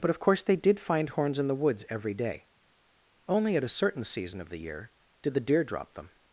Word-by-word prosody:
But 170 - +1
of 165 - +1
course 195 -1 +4
they 200 - +4
did 200 +3 +4
find 155 -5 0
horns 145 0 -1
in 140 - +1
the 135 - +1
woods 130 -7 0
every 110 -2 -4
day. 110 -1 -5 0.8
Only 210 0 +2
at 150 - +2
a 125 - -2
certain 195 -9 +1
season 90 -3 -1
of 85 - -15
the 85 -1 -10
year 80 0 -11 0.3
did 145 -2 -3
the 140 - +2
deer 150 +7 +3
drop - - -8
them. - - -15
140 Hz, 235 wpm, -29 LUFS, 110-170 Hz, 0.8 s, course